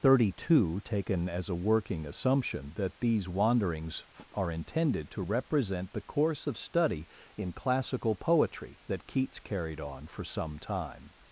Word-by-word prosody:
Thirty 135 Hz, -, +6 dB
two 95 Hz, -, +4 dB
taken 95 Hz, -5 st, -1 dB
as 90 Hz, +1 st, -3 dB
a 90 Hz, -, -1 dB
working 95 Hz, -4 st, +1 dB
assumption 125 Hz, -, 0 dB
that 95 Hz, +1 st, -3 dB
these 110 Hz, -6 st, +2 dB
wanderings 95 Hz, -5 st, +1 dB
f -, -, -19 dB
are 95 Hz, -, -1 dB
intended 135 Hz, -, -1 dB
to 100 Hz, -, -5 dB
represent 100 Hz, -, 0 dB
the -, -, -3 dB
course 150 Hz, 0 st, 0 dB
of 135 Hz, -, -1 dB
study 125 Hz, -, +1 dB, 0.3 s
in 90 Hz, -, -4 dB
classical 130 Hz, -1 st, 0 dB
poetry 165 Hz, -, +1 dB
that -, -, -4 dB
Keats 130 Hz, 0 st, -1 dB
carried 80 Hz, -6 st, -4 dB
on 70 Hz, -1 st, -7 dB
for -, -, -8 dB
some 75 Hz, -2 st, -4 dB
time. -, -, -6 dB
100 Hz, 155 wpm, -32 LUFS, 85-130 Hz, 0.3 s, Thirty